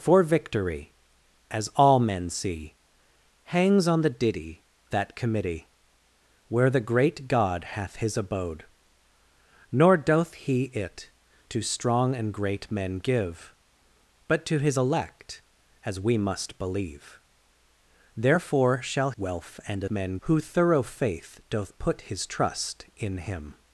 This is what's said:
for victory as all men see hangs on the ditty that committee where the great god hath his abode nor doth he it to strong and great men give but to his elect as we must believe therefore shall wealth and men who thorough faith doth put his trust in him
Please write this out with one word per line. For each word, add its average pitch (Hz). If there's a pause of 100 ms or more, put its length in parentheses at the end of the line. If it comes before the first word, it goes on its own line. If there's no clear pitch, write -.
for 185
victory 98 (580)
as 107
all 139
men 95
see 80 (720)
hangs 185
on 165
the 156
ditty 90 (260)
that 101
committee 98 (800)
where 127
the 131
great 127
god 95
hath -
his 110
abode 92 (1080)
nor 170
doth 156
he 131
it - (380)
to 110
strong 123
and 110
great 101
men 95
give 95 (760)
but 165
to 160
his 139
elect 131 (420)
as 95
we 117
must 98
believe 92 (1000)
therefore 131
shall 139
wealth 90
and 98
men 95 (120)
who 160
thorough 170
faith - (100)
doth 104
put -
his -
trust - (100)
in 95
him 80 (180)